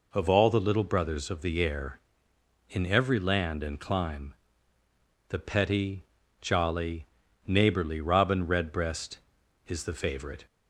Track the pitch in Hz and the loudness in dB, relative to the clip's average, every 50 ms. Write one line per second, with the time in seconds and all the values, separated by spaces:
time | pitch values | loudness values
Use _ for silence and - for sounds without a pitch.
0 | _ _ - 101 87 90 92 101 110 113 110 113 95 104 101 110 104 87 104 92 | _ _ -2 0 2 6 6 6 6 6 4 2 2 2 0 0 0 0 0 0
1 | 85 78 78 76 71 - 95 78 - 92 80 85 87 78 73 71 69 65 - _ | 0 0 -4 -6 -6 -6 -8 -6 -4 -4 0 0 0 0 -2 -4 -6 -8 -10 _
2 | _ _ _ _ _ _ _ _ _ _ _ _ _ _ - 98 90 87 98 117 | _ _ _ _ _ _ _ _ _ _ _ _ _ _ -4 -4 -2 2 2 2
3 | 131 131 131 107 90 92 98 101 90 82 78 76 73 73 73 73 - - 101 92 | 2 2 0 0 2 0 0 0 0 -2 -4 -4 -6 -6 -8 -8 -4 -2 0 0
4 | 87 80 73 71 69 71 - _ _ _ _ _ _ _ _ _ _ _ _ _ | 0 -2 -6 -8 -10 -14 -16 _ _ _ _ _ _ _ _ _ _ _ _ _
5 | _ _ _ _ _ _ - 92 - - - 104 98 92 101 101 98 98 98 95 | _ _ _ _ _ _ -8 -8 -8 0 2 2 2 2 0 0 0 -4 -6 -10
6 | - _ _ _ _ _ _ _ - - 98 87 85 82 82 85 85 82 85 82 | -14 _ _ _ _ _ _ _ -4 0 0 2 2 0 0 -2 -4 -4 -6 -8
7 | 80 _ _ _ _ _ _ _ _ - 92 98 107 107 - 95 85 78 80 78 | -12 _ _ _ _ _ _ _ _ 2 4 6 6 6 4 2 -2 -2 -4 -6
8 | 76 82 87 95 98 90 98 92 87 80 90 87 82 78 - 87 82 82 80 - | 0 2 4 4 4 4 2 0 0 0 0 0 0 -2 -4 -4 -2 -2 -4 -6
9 | - - - - _ _ _ _ _ _ _ _ _ - 90 78 - - 82 - | -10 -12 -14 -20 _ _ _ _ _ _ _ _ _ -8 -8 -6 -6 -8 -8 -4
10 | - 82 69 67 71 71 69 - - _ _ _ _ | -4 -4 -4 -6 -10 -12 -14 -14 -18 _ _ _ _